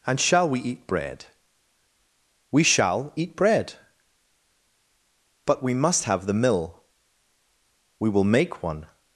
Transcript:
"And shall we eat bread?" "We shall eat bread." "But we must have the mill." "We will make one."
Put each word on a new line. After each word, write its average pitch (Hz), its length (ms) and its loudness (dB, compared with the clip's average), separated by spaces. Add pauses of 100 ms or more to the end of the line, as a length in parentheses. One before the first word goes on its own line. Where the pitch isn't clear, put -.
"And 131 140 -2
shall 180 300 2
we 127 120 -2
eat - 260 -8
bread?" 71 380 -4 (1300)
"We 143 120 4
shall 113 520 0
eat 165 200 -6
bread." 180 400 0 (1700)
"But - 160 0
we 127 120 -2
must 151 320 0
have 95 200 -2
the 98 80 -2
mill." 104 500 -2 (1160)
"We 110 100 0
will 98 140 4
make 120 400 0
one." 78 240 -8 (280)